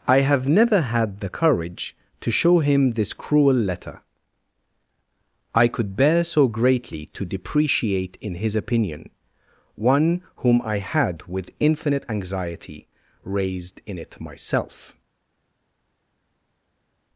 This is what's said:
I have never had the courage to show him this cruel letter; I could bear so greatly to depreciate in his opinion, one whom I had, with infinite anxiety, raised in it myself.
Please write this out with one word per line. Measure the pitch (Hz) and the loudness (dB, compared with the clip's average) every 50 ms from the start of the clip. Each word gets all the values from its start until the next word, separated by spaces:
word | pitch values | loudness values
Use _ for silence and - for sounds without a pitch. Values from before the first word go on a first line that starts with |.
| _ | _
I | - 127 139 | 2 2 4
have | 139 139 143 131 131 | 4 2 2 2 2
never | 135 156 202 233 233 226 180 | 2 4 4 4 4 2 0
had | 143 117 117 117 113 104 98 101 | 0 0 0 0 0 0 -2 -6
the | 101 92 | -8 -8
courage | - - - 160 127 87 82 90 87 - - - _ _ _ _ _ _ | -4 0 2 2 2 2 -2 -6 -8 -10 -12 -12 _ _ _ _ _ _
to | - 120 | -4 -2
show | 113 - - 170 180 170 | -2 2 2 4 4 4
him | 147 147 143 139 139 127 | 4 2 2 4 2 2
this | 113 110 104 - - | 2 0 -2 -2 -4
cruel | - - - 147 151 143 139 131 | -10 -4 2 2 4 6 4 4
letter; | 123 107 95 90 - - 73 71 - _ _ _ _ _ _ _ _ _ _ _ _ _ _ _ _ _ _ _ _ _ _ _ _ _ _ _ _ _ _ - | 4 2 0 -2 -6 -8 -12 -14 -14 _ _ _ _ _ _ _ _ _ _ _ _ _ _ _ _ _ _ _ _ _ _ _ _ _ _ _ _ _ _ 2
I | 113 120 | 2 2
could | 117 - - 110 101 95 | 4 2 -2 -4 -4 0
bear | 110 135 147 165 170 | 2 2 4 4 2
so | 170 - - 151 139 | 0 0 2 2 2
greatly | 120 107 113 117 131 131 123 - - - 78 76 - _ | 2 2 2 2 2 2 2 -2 -8 -10 -10 -10 -12 _
to | - 98 | -8 -6
depreciate | 90 98 92 _ - - 147 156 147 - - - 104 98 95 95 92 - - | -4 -6 -8 _ -2 0 0 2 2 0 -2 0 0 0 -2 -2 -4 -8 -10
in | - 107 87 | -8 -8 -6
his | 85 104 110 101 | -2 -4 -2 -2
opinion, | 110 - - 123 117 110 87 76 78 - - _ _ _ _ _ _ _ _ _ _ _ _ _ | -2 -2 0 0 0 0 0 -4 -8 -12 -18 _ _ _ _ _ _ _ _ _ _ _ _ _
one | - 104 120 135 143 156 165 170 180 _ _ _ | -2 0 2 2 4 2 2 0 -2 _ _ _
whom | - - 123 120 120 117 | 0 2 4 4 4 2
I | 107 107 101 | 0 -4 -4
had, | 98 - - 156 135 95 85 82 - | -4 -2 0 0 0 0 -2 -6 -10
with | - 90 95 92 - _ _ | -6 -6 -6 -6 -6 _ _
infinite | 131 151 156 - - 147 143 139 - - | 0 0 0 0 -2 -2 -2 -2 -4 -4
anxiety, | 113 104 95 87 95 95 90 87 85 - - - 78 76 - _ _ _ _ _ _ _ _ | -6 -6 -4 -4 -4 -4 -4 -6 -8 -10 -12 -14 -14 -14 -16 _ _ _ _ _ _ _ _
raised | 107 98 101 95 95 92 92 87 90 _ - _ | -4 -2 -2 -2 -2 -4 -6 -8 -10 _ -14 _
in | - 98 | -10 -10
it | 87 80 _ - - | -10 -10 _ -12 -12
myself. | 82 78 73 - - - - 127 - - - - - - _ _ _ _ _ _ _ _ _ _ _ _ _ _ _ _ _ _ _ _ _ _ _ _ _ _ _ _ _ _ _ _ _ _ _ _ _ _ _ _ _ _ _ _ _ | -12 -12 -10 -10 -6 -2 -2 -2 -2 -4 -14 -20 -20 -20 _ _ _ _ _ _ _ _ _ _ _ _ _ _ _ _ _ _ _ _ _ _ _ _ _ _ _ _ _ _ _ _ _ _ _ _ _ _ _ _ _ _ _ _ _